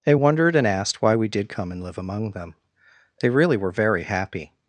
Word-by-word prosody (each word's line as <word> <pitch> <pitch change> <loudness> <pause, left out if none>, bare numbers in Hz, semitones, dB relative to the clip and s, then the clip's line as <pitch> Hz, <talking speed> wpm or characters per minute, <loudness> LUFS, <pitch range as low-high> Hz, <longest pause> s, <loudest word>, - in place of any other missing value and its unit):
They 145 -1 +6
wondered 155 +3 +4
and 140 -7 +5
asked 100 -1 -1
why 110 0 +5
we 110 -1 0
did 100 0 -4
come 90 -4 -8
and 90 0 -10
live 90 0 -12
among 100 +3 -6
them. 85 -3 -13 0.7
They 120 - +2
really 145 +2 +4
were 95 -2 -4
very 105 -3 +1
happy. 95 -2 -5
105 Hz, 220 wpm, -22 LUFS, 95-125 Hz, 0.7 s, They